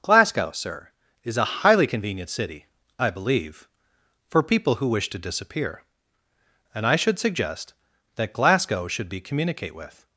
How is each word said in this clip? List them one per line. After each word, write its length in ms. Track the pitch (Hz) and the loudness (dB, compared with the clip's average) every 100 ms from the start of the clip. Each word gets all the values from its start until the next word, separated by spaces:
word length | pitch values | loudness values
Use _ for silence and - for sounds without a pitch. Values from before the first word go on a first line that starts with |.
Glasgow, 500 | - 220 220 - 80 | 8 6 6 2 -4
sir, 380 | - 95 78 - _ _ _ | -6 -8 -10 -14 _ _ _
is 140 | 120 117 | -4 -2
a 240 | 110 - | -2 2
highly 240 | 196 214 | 4 6
convenient 460 | 151 117 104 95 87 | 4 0 -4 -6 -8
city, 380 | - 95 76 _ _ _ - | -6 -6 -8 _ _ _ -4
I 120 | 120 | -4
believe, 580 | 92 98 131 78 - - _ _ _ _ _ _ | -2 0 0 -2 -14 -20 _ _ _ _ _ _
for 120 | 165 | 0
people 340 | 156 220 - 120 | 2 0 2 0
who 120 | 131 | 0
wish 220 | 107 - | 0 -2
to 80 | 95 | -6
disappear. 680 | 87 - - 156 107 - _ _ _ _ _ _ _ _ _ | -8 -8 -8 -6 -6 -8 _ _ _ _ _ _ _ _ _
And 120 | 110 113 | -2 2
I 100 | 160 | 2
should 240 | - 185 | 2 0
suggest 540 | 233 170 85 80 - _ _ _ _ - | -2 -2 -4 -6 -14 _ _ _ _ -6
that 180 | 110 | -6
Glasgow 540 | - 143 185 - 98 87 | 2 4 4 2 -4 -4
should 240 | - 92 | -6 -6
be 100 | 92 | -8
communicate 540 | - 143 170 160 98 | -6 -4 -2 -4 -10
with." 320 | 80 143 - _ | -10 -16 -18 _